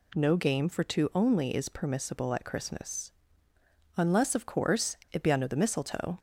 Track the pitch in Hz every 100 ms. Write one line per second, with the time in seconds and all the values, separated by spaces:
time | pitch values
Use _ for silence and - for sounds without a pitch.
0 | _ - 147 175 151 135 156 - 165 -
1 | 151 180 240 208 131 - 135 - 147 131
2 | - - 127 123 - 113 - - - -
3 | - _ _ _ _ _ _ _ _ -
4 | 170 190 277 240 - - - 226 - -
5 | - 156 156 139 131 127 220 - 139 -
6 | - 175